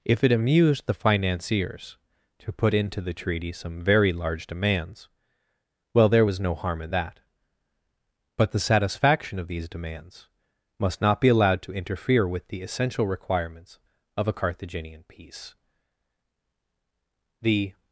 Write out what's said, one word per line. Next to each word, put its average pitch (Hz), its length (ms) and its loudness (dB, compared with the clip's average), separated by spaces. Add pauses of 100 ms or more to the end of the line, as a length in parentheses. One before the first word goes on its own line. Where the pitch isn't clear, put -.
If 117 200 2
it 131 80 4
amused 139 560 4
the 107 60 -2
financiers 95 1040 -2 (420)
to - 120 -10
put 107 220 0
into 104 280 -2
the 90 120 -6
Treaty 85 380 -6
some 85 300 -10
very 98 300 4
large 82 360 -6
demands, 90 640 -4 (840)
well 113 160 6
there 113 160 6
was 95 160 0
no 90 160 -2
harm 85 260 -6
in 82 120 -8
that; 87 280 -6 (1160)
but 110 160 2
the 107 80 0
satisfaction 107 800 0
of 85 80 -8
these 85 200 -6
demands 82 600 -12 (500)
must 98 240 -2
not 104 180 2
be 131 80 4
allowed 101 360 4
to - 80 -14
interfere 98 560 0
with 90 220 -6
the 92 120 -10
essential 123 460 -4
requirements 87 720 -6 (360)
of 104 120 -2
a 107 60 -2
Carthaginian 87 760 -6
Peace. - 480 -20 (1900)
The 101 320 0 (180)